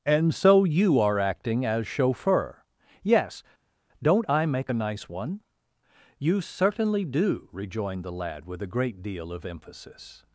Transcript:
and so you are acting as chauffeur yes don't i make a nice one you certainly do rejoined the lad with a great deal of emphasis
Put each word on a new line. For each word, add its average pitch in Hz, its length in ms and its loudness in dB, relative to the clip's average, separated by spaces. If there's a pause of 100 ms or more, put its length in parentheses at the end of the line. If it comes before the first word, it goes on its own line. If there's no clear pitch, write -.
and 151 280 2
so 196 300 6
you 170 360 4
are 104 200 2
acting 113 440 0
as 113 220 0
chauffeur 127 800 0 (380)
yes 180 400 0 (600)
don't 190 240 2
i 156 200 2
make 131 240 -2
a 127 40 -2
nice 107 360 -4
one 131 320 -6 (800)
you 180 200 0
certainly 202 640 -2
do 147 460 -2
rejoined 95 540 -6
the 90 80 -6
lad 82 340 -8
with 90 160 -8
a 92 100 -8
great 117 300 -4
deal 87 300 -8
of 87 120 -10
emphasis - 800 -14 (100)